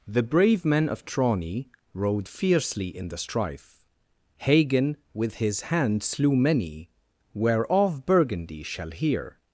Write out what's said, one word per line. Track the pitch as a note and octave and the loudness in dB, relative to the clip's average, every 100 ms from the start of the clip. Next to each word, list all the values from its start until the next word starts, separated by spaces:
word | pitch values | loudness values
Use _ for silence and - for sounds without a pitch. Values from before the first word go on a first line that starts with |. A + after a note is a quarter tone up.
| - | 0
The | A2+ | -2
brave | A#2 D#3 G#3 G#3+ | 2 4 4 4
men | D#3+ D3+ D#3 | 2 2 0
of | A2 | -2
Trony | - - B2 G2+ E2 G#2 C#3 _ _ | -6 0 2 0 -2 -6 -10 _ _
rode | F#2 G2+ G#2 G2 | -4 -2 -2 -4
fiercely | - F#3+ E3+ - G#2+ F#2 F2+ | -4 2 2 0 -6 -6 -6
in | F#2 | -10
the | E2+ | -8
strife. | - A#2+ F2+ C#2+ - _ _ _ _ _ _ _ | -6 -4 -4 -6 -16 _ _ _ _ _ _ _
Hagen | - D#3 D3 C3 C#3+ D3 _ | 4 4 4 2 0 -4 _
with | G#2 A2+ - | -4 -4 0
his | G#2+ G2+ | -2 -2
hand | - E3+ B2+ G#2 | -2 0 2 0
slew | - - C#3+ C3 | -4 0 2 4
many, | C3+ D3+ E2 D2+ E2 _ _ _ _ | 2 2 -2 -10 -16 _ _ _ _
whereof | G#2 A2+ A2+ A2+ F#3 G3+ C#3+ C3 | -2 2 2 2 2 2 -2 2
Burgundy | F#3 C#3 F#2 E2 D#2 | 4 4 -2 -6 -10
shall | D2+ - E2 | -10 -10 -10
hear. | D#2+ D3 G#2 B1 _ _ | -4 -2 -2 -4 _ _